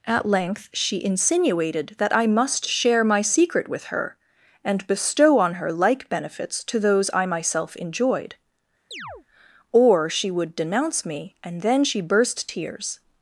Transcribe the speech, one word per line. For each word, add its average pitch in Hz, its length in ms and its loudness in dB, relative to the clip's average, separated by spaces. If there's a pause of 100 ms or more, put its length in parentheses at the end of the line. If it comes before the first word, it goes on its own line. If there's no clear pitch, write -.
At 226 180 -2
length 196 480 -2
she - 300 -4
insinuated 185 960 0
that 208 160 0
I 233 100 2
must 226 420 0
share 233 360 2
my 208 180 2
secret - 460 2
with - 180 -8
her, - 320 -8 (460)
and 196 240 -4
bestow 294 500 4
on 185 180 2
her 165 160 -6
like 196 380 0
benefits - 540 -6
to - 160 -4
those 202 340 2
I 185 140 0
myself 165 480 -4
enjoyed, 185 580 -4 (1400)
or 202 380 6
she - 200 -4
would 170 240 -4
denounce 208 520 -2
me 160 360 -10
and 175 200 -10
then 262 240 2
she 233 160 -2
burst 196 500 0
tears. - 520 -10 (220)